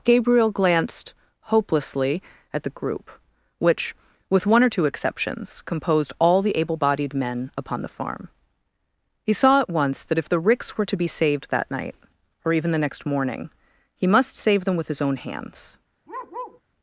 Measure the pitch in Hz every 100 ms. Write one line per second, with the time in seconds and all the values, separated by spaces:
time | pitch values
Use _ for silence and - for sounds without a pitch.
0 | - 247 233 240 220 202 185 170 - -
1 | - _ _ _ - 220 214 151 - 139
2 | 131 170 - - _ 151 143 - 139 -
3 | - - _ _ _ _ 170 160 - -
4 | _ _ _ 190 202 226 247 - 151 -
5 | - - - - - - - 165 - 156
6 | 147 - 165 185 202 - 160 160 143 143
7 | 143 139 123 123 127 - - 123 - -
8 | - - - _ _ _ _ _ _ _
9 | _ _ - 214 262 277 - 165 139 139
10 | - 160 - 170 175 247 - - 202 170
11 | 170 - 156 147 - 127 - - - -
12 | _ _ _ _ 165 165 165 160 147 -
13 | 147 143 131 - - _ _ _ _ _
14 | 185 214 254 - 220 202 180 175 160 143
15 | 139 135 - 69 - - - - _ _
16 | _ 466 - 466 508 494 _ _